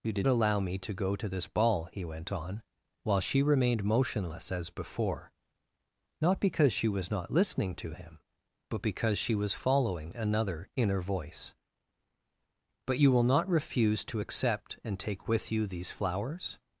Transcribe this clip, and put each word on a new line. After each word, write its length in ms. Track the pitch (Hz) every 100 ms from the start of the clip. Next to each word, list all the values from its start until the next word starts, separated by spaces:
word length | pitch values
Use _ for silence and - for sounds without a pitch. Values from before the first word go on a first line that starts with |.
You 80 | 113
did 160 | 101 135
allow 340 | 123 110 104
me 200 | 95 95
to 140 | -
go 220 | 98 98 101
to 120 | 101
this 180 | 95 -
ball,' 420 | 92 113 92 90
he 120 | 101
went 280 | 85 78 82
on, 320 | 90 80 107 _ _ _ _
while 160 | 107 98
she 220 | - 135
remained 420 | 143 139 123 117
motionless 680 | 104 113 135 110 87 85 -
as 180 | 90 85
before, 640 | - 82 - 107 80 - _ _ _ _ _ _ _ _ _
not 200 | 160 190
because 340 | 196 - 143
she 140 | - 113
was 240 | 98 87
not 180 | 98 85
listening 460 | 139 - - 95 87
to 160 | 82
him, 260 | 76 76 78 _ _ _ _ _
but 120 | 113
because 380 | 110 - 113 104
she 160 | - 107
was 180 | 101
following 600 | - 131 139 117 85 80 117
another 520 | 107 107 104 87 98 -
inner 240 | 107 98
voice, 540 | 90 95 80 - - _ _ _ _ _ _ _ _ _ _ _ _ _ -
'but 100 | 127
you 140 | 139
will 120 | 127
not 240 | 120 143 185
refuse 560 | 170 - 131 110 107 -
to 140 | 113
accept 600 | 98 - 127 107 _ -
and 160 | 117 95
take 300 | - 104 -
with 240 | 113 -
you 140 | 110 104
these 240 | 90 87
flowers? 680 | - 95 92 120 175 - - _ _